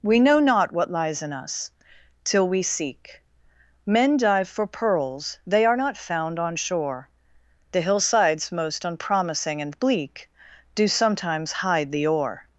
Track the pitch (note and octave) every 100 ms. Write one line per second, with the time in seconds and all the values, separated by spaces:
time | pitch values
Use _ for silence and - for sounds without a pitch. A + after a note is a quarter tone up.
0 | G#3 A#3 C4 D4+ C#4+ A3 E3+ E3+ E3+ E3+
1 | D#3+ D3+ D3+ C#3 - - - _ _ -
2 | _ _ - G3+ F#3 F#3+ F3+ - D3 -
3 | - - _ _ _ _ _ _ - A3
4 | C4+ D4 A3 G3 F#3 - G#3 - A3+ F3
5 | C3+ C3+ D3+ - - G#3 A3+ B3 C#4 C4
6 | - E3 D#3+ E3 E3+ E3 - F3 C#3+ B2+
7 | C3+ _ _ _ _ _ _ F3+ E3+ G3+
8 | - A3+ F3 D#3 - E3+ D#3+ - F3+ E3+
9 | - G3 F3+ D3+ D#3+ D3+ D3 D3 B3+ A3
10 | C#3 - - _ - - _ - G#3 -
11 | A3+ G3+ F3 D#3 D#3+ - F#3+ E3 C#3+ D3
12 | D3 D#3 C3 F2 -